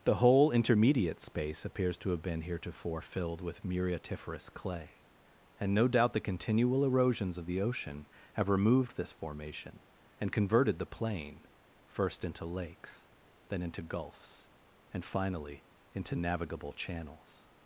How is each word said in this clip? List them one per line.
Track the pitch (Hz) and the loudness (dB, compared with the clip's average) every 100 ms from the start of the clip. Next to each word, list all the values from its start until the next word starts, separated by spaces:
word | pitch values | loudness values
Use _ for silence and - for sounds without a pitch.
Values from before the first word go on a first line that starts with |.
The | - | 2
whole | 101 123 135 151 | 6 8 8 6
intermediate | 120 113 107 113 143 87 85 | 4 6 6 6 6 2 -2
space | - 85 78 78 | -6 -4 -4 -4
appears | 95 - 92 85 | -8 -2 -2 -2
to | 98 | -2
have | 87 | -2
been | 85 82 | -2 -4
heretofore | 82 85 87 - 87 80 | -4 -6 -8 -8 -6 -6
filled | - 95 85 82 | -6 -4 -4 -4
with | 87 - | -6 -6
muriatiferous | 92 90 92 87 - 92 - 80 - | -4 -2 0 -2 -6 -8 -8 -10 -10
clay; | - 95 85 78 - - _ _ _ _ - | -8 -8 -8 -10 -20 -20 _ _ _ _ -4
and | 98 | 0
no | 101 123 | 4 4
doubt | 120 120 | 4 4
the | 110 - | 2 -2
continual | 90 - 110 123 131 | -4 0 2 4 2
erosions | 139 127 127 120 95 87 | 2 4 4 2 -2 -4
of | |
the | 85 92 | -2 0
ocean | 107 127 - 73 73 - - | 0 -2 -8 -10 -12 -20 -10
have | - 101 | -2 2
removed | 98 104 131 123 - | 4 6 4 2 -4
this | 85 | -6
formation | - 80 76 76 76 - - - _ - _ | -6 -10 -8 -8 -10 -12 -18 -20 _ -20 _
and | 101 | -2
converted | - 101 113 127 82 | 0 4 4 4 0
the | 87 | -6
plain, | - 113 95 73 73 - - _ _ | -4 -4 -4 -8 -14 -20 -20 _ _
first | _ - 92 - | _ -2 -2 -2
into | 90 - 85 | -6 -6 -6
lakes, | 90 85 87 - - - - - _ - | -6 -8 -12 -18 -20 -20 -20 -20 _ -6
then | 92 | -4
into | 87 - | -4 -6
gulfs, | 80 87 73 - - - - _ _ _ _ | -6 -6 -8 -14 -18 -18 -20 _ _ _ _
and | 98 | -8
finally | - 95 95 87 73 71 - _ _ | -4 -2 -2 -4 -6 -12 -18 _ _
into | - 85 | -8 -4
navigable | - 85 85 80 80 71 | -2 0 -2 -2 -6 -8
channels. | - - 85 78 76 - - - - | -8 -8 -8 -10 -14 -20 -20 -20 -20